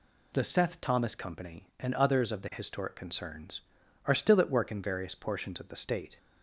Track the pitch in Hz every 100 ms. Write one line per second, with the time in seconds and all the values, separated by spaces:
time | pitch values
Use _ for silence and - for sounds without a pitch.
0 | _ _ _ 139 120 - 170 - - 123
1 | 117 - 95 85 87 82 - - 123 123
2 | 139 135 110 104 104 - 104 - 95 -
3 | 87 - 82 78 80 - _ _ _ _
4 | - 135 - 208 175 131 - 104 98 92
5 | 92 - - 101 - 87 - - - 107
6 | 80 - _ _